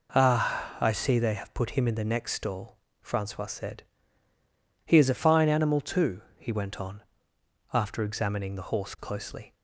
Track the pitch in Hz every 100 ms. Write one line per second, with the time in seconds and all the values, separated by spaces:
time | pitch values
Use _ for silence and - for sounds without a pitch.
0 | _ 131 131 120 - - - - 117 107
1 | - 120 113 104 - - 120 - 120 110
2 | 107 117 - - 107 95 110 _ _ _
3 | - 113 104 - 104 - 104 107 _ _
4 | _ _ _ _ _ _ _ _ - 160
5 | 135 123 160 160 156 151 151 147 - -
6 | 147 92 - _ - 107 98 - 95 101
7 | _ _ _ _ _ _ _ 123 104 -
8 | 107 - 104 101 98 98 90 107 95 -
9 | - 104 - - 107 _